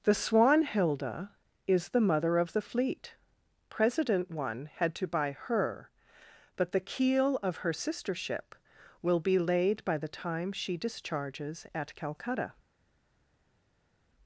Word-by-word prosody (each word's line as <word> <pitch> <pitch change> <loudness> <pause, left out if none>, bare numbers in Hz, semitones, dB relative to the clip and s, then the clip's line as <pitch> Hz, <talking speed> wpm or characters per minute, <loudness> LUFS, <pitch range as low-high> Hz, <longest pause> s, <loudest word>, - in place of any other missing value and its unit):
"The 210 - +6
'Swanhilda' 215 - +4 0.4
is 185 -2 +3
the 245 - +3
mother 170 -4 +3
of 170 -1 +1
the 215 - +2
fleet, 250 +4 -3 0.5
President 220 - +1
one 135 -2 -5
had 170 -1 0
to 185 - -2
buy 150 -3 0
HER, 230 - -2 0.7
but 180 -1 0
the 190 - +3
keel 260 +6 +2
of 185 -4 -2
her 165 -3 -1
sister 315 - -3
ship - - -6 0.5
will 175 -1 +3
be 190 +3 +3
laid 180 +4 +2
by 165 -5 0
the 155 - -6
time 170 +4 -5
she 185 -2 -3
discharges 150 - -6
at 150 -3 -6
Calcutta. 155 +11 -5
180 Hz, 130 wpm, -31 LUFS, 160-220 Hz, 0.7 s, The